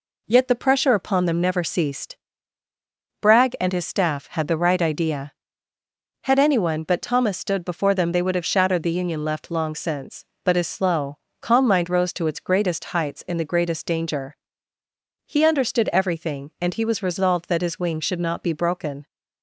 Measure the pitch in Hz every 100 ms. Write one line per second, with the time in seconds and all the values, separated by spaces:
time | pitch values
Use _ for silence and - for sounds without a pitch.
0 | _ _ - 240 247 240 262 269 285 208
1 | - 190 175 170 180 180 170 - 151 139
2 | - - _ _ _ _ _ _ _ _
3 | _ _ 208 226 262 - 185 180 - -
4 | 175 143 - - 151 160 175 180 165 156
5 | 160 143 139 _ _ _ _ _ _ _
6 | _ _ - 269 294 269 170 156 160 175
7 | - 247 240 185 - 196 175 170 196 185
8 | 170 175 180 180 - 202 185 180 160 170
9 | 180 156 151 156 - 165 160 156 175 147
10 | 135 - _ _ - 180 170 - 185 165
11 | 139 147 _ _ - 240 262 185 170 180
12 | 180 - 160 151 - 190 196 165 - 175
13 | 151 - - 170 156 175 170 165 - 165
14 | 165 147 135 _ _ _ _ _ _ _
15 | _ _ _ 285 311 302 247 - 202 190
16 | 185 165 165 139 143 _ 180 196 220 220
17 | 185 175 185 180 - 170 175 - 175 160
18 | - 175 170 170 170 156 170 180 156 139
19 | 147 _ _ _